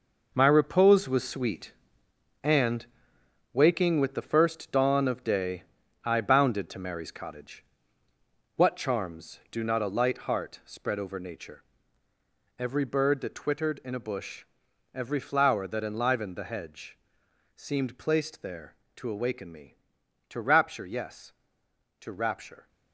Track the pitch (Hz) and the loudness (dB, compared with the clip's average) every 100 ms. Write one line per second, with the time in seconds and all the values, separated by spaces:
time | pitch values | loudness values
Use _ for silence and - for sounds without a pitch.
0 | _ _ _ 131 139 151 147 180 196 196 | _ _ _ 4 6 6 4 6 8 6
1 | 135 127 - - 123 87 - _ _ _ | 4 -2 -2 -4 -2 -4 -12 _ _ _
2 | _ _ _ _ 147 151 120 117 - _ | _ _ _ _ 2 2 2 -2 -8 _
3 | _ _ _ _ _ 127 160 - 175 160 | _ _ _ _ _ 4 4 6 2 2
4 | 135 - - 156 165 - - 135 135 139 | 0 -2 0 4 4 0 -2 2 4 2
5 | 135 120 - 101 92 90 - _ _ _ | 0 -2 0 0 0 -6 -12 _ _ _
6 | 117 117 107 135 139 101 90 98 92 85 | -2 -2 4 4 4 0 -6 -10 -8 -8
7 | 80 - 85 76 71 - _ _ _ _ | -10 -10 -12 -12 -18 -20 _ _ _ _
8 | _ _ _ _ _ - 175 - - 120 | _ _ _ _ _ 2 2 4 -2 -2
9 | 90 82 - - _ 117 113 113 104 104 | -2 -8 -16 -20 _ -6 -2 0 0 0
10 | 127 123 - 110 85 - - - 120 104 | 0 0 -2 -4 -4 -14 -20 -10 -6 -4
11 | 95 95 90 80 - 73 _ _ _ _ | -4 -8 -10 -12 -16 -18 _ _ _ _
12 | _ _ _ _ _ - 123 139 131 139 | _ _ _ _ _ -8 -4 -2 -2 0
13 | 139 143 120 - - 143 156 151 131 127 | 2 0 -4 -6 -6 -2 -4 -6 -8 -8
14 | 107 98 - - - _ _ _ _ 131 | -6 -8 -8 -16 -20 _ _ _ _ -10
15 | 123 143 - 143 139 110 95 107 107 107 | -4 -4 -2 2 2 2 -2 -4 -4 -2
16 | 120 123 101 90 90 113 80 - - _ | 0 0 -4 -8 -8 -8 -10 -14 -20 _
17 | _ _ _ _ _ _ - 143 131 - | _ _ _ _ _ _ -4 -2 -2 -4
18 | - 160 147 - 98 87 76 _ _ - | 0 0 -2 -12 -12 -10 -14 _ _ -10
19 | 120 104 123 123 90 80 71 _ _ _ | -8 -4 -4 -4 -12 -16 -20 _ _ _
20 | _ _ _ 120 110 156 156 - 92 120 | _ _ _ -8 4 4 4 -8 -8 -8
21 | 92 - - _ _ _ _ _ _ _ | -8 -14 -20 _ _ _ _ _ _ _
22 | - 95 113 98 - - _ _ _ | -14 -4 -2 -4 -12 -20 _ _ _